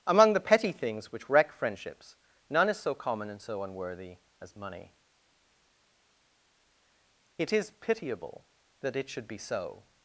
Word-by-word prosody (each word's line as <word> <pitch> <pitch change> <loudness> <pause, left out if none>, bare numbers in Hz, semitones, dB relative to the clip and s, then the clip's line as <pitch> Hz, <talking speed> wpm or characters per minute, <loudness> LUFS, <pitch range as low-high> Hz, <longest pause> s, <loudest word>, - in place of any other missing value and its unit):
Among 215 0 +9
the 190 - +3
petty 215 +1 +5
things 110 -9 -6
which 115 - -12
wreck 150 +2 +7
friendships, 100 -5 -7 0.3
none - - +5
is - - -1
so - - -2
common 105 -1 -5
and 105 -1 -13
so 100 - -7
unworthy 90 -1 -10 0.2
as - - -17
money. - - -13 2.5
It 165 +5 -2
is 215 -2 +1
pitiable 235 - -5 0.4
that 135 -1 -4
It 135 0 -4
should 130 -4 -9
be 110 - -11
so. 105 +2 -7
125 Hz, 145 wpm, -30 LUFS, -, 2.5 s, Among